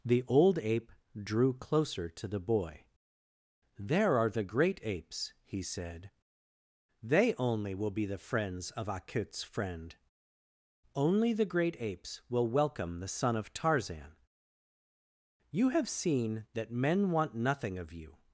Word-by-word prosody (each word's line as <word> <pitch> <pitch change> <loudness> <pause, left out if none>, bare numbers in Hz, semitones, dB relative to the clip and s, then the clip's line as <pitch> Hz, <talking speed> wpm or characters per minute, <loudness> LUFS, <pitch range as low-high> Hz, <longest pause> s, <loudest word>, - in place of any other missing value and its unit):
The 120 0 +3
old 165 +9 +7
ape 115 -2 -1 0.2
drew 110 +5 +2
closer 130 - -1
to 85 +7 -9
the 105 0 -4
boy. 90 -6 -2 0.9
"There 185 - +3
are 115 0 +4
the 110 +1 -2
great 150 - +2
apes," 95 -8 -5
he 100 - -7
said. 90 0 -8 0.9
"They 210 - +5
only 110 -6 -1
will 105 +2 -2
be 105 +1 -2
the 100 -1 -6
friends 90 -5 -3
of - - -7
Akut's - - -5
friend. 85 -4 -7 1.0
Only 200 +12 +3
the 220 0 +2
great 175 -2 0
apes 100 -6 -7
will 120 -1 +2
welcome 115 - 0
the 95 +1 -8
son 120 +3 0
of 110 - -6
Tarzan. 90 - -1 1.3
You 245 - +3
have 310 -7 +1
seen 115 - -1
that 115 0 -5
men 165 +11 +2
want 155 -6 +1
nothing 115 -5 -1
of 85 -1 -10
you. 80 -2 -15
115 Hz, 140 wpm, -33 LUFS, 95-150 Hz, 1.3 s, old